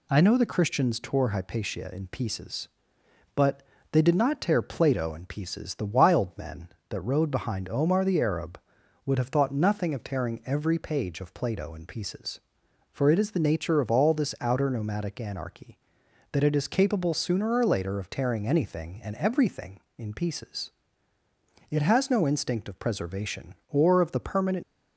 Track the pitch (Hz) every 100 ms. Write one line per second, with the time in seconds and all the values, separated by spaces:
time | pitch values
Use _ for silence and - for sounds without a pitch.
0 | _ 143 185 247 240 - 165 - 127 113
1 | - 135 123 98 - 117 104 - 90 98
2 | 95 - 117 - 87 - - _ _ _
3 | _ _ _ - 139 - _ _ _ 156
4 | 156 175 247 294 - 139 - - 165 104
5 | 80 80 90 - 90 - - - 104 117
6 | 170 156 92 - 78 78 85 _ _ 98
7 | 95 139 160 127 - 98 95 117 165 185
8 | 190 180 117 85 82 - _ _ _ _
9 | - 135 107 151 139 139 180 208 170 139
10 | - 135 120 113 - 147 156 165 - 151
11 | 92 - 92 - 123 98 76 80 85 113
12 | 101 - - - _ _ _ _ _ -
13 | 143 170 214 185 151 156 - 156 110 117
14 | 151 151 147 - 120 127 139 123 107 107
15 | 101 - 107 95 80 - - - _ _
16 | _ _ _ 143 147 147 - - 190 196
17 | 175 160 - 185 220 240 226 110 95 101
18 | 92 - 131 113 107 160 - 85 80 95
19 | 101 104 180 254 240 - 90 98 _ -
20 | 107 107 170 - - - - _ _ _
21 | _ _ _ _ _ _ _ 151 147 240
22 | 262 247 151 143 - 117 - 90 120 101
23 | 85 95 104 - 82 - _ 143 165 180
24 | 170 123 - 196 190 185 - _ _